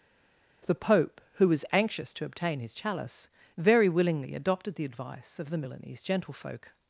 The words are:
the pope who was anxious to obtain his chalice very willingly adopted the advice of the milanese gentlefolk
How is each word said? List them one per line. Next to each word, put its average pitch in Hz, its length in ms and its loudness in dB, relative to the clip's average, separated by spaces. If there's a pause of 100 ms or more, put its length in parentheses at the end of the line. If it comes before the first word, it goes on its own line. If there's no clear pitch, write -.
(640)
the 170 100 2
pope - 440 2 (140)
who 185 160 6
was 156 240 2
anxious 202 400 0
to 151 120 -8
obtain 147 360 -4
his 113 120 -10
chalice 160 540 -6 (300)
very 208 320 6
willingly 160 460 0
adopted 190 400 -4
the 156 100 -4
advice 127 540 -12
of 147 100 -10
the 165 80 -4
milanese 131 460 -10
gentlefolk 143 720 -6 (160)